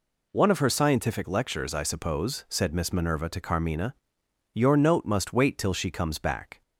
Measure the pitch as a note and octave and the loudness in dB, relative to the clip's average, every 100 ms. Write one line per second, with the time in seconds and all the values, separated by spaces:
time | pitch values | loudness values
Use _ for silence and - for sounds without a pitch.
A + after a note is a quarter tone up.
0 | _ _ _ G#2+ F#3+ F3+ C3+ - D3 B2+ | _ _ _ 2 4 4 2 4 4 4
1 | A#2+ G#2 F2+ G2 B2+ D#2+ C2 D#2+ D2+ D#2+ | 0 -4 -2 -2 -2 -4 -4 -4 -4 -4
2 | E2+ D2 E2 - - - F2+ E2+ E2+ F2+ | -2 -2 -2 -6 -8 -2 -2 -2 -2 -2
3 | E2+ D#2 D#2+ F#2 - E2+ E2 D#2 A2 - | 0 -2 -4 -6 -4 -2 0 -2 -4 -8
4 | _ _ _ _ _ A2 B2 D3 D3+ E3+ | _ _ _ _ _ 0 4 6 4 2
5 | - G2+ - A#2 C3+ - G2+ F2+ F#2+ - | 2 -2 0 2 0 0 -2 -2 -4 -4
6 | E2+ D2+ D#2 B1 - - _ | -4 -2 -4 -6 -10 -20 _